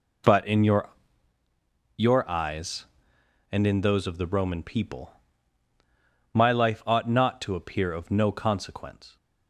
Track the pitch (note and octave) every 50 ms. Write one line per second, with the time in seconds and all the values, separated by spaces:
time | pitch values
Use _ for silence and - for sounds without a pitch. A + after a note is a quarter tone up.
0 | _ _ _ _ - A#2+ G#2 G2 - G#2 G#2+ G#2+ G#2+ G#2 G#2 G#2 - - _ _
1 | _ _ _ _ _ _ _ _ _ _ _ _ _ _ _ _ _ _ _ -
2 | G#2+ A#2 B2+ C3 - - F2 E2 D#2 D2+ D2+ D#2 F2 - - - - _ _ _
3 | _ _ _ _ _ _ _ _ _ _ - G2+ G#2 G#2 G2+ G2 F#2+ G#2 G2+ G2
4 | F#2 F#2+ E2+ F2 F2+ E2 G2 G2 F#2+ F#2 F2+ E2+ E2 - - A#2 G2 - C#2 B1+
5 | C2 - _ _ _ _ _ _ _ _ _ _ _ _ _ _ _ _ _ _
6 | _ _ _ _ _ _ _ A2+ A2+ B2 A#2+ A#2+ A#2 A#2 G#2+ - - A2 A2+ A#2
7 | G#2 A#2 A#2 B2+ C3 B2 - - - - F#2+ E2+ - - - G2+ F#2+ F2+ E2 E2+
8 | E2+ - G2+ G#2 G#2+ G#2 G2 - - A2 G#2 F#2+ - - - - - C#2 - -
9 | - - _ _ _ _ _ _ _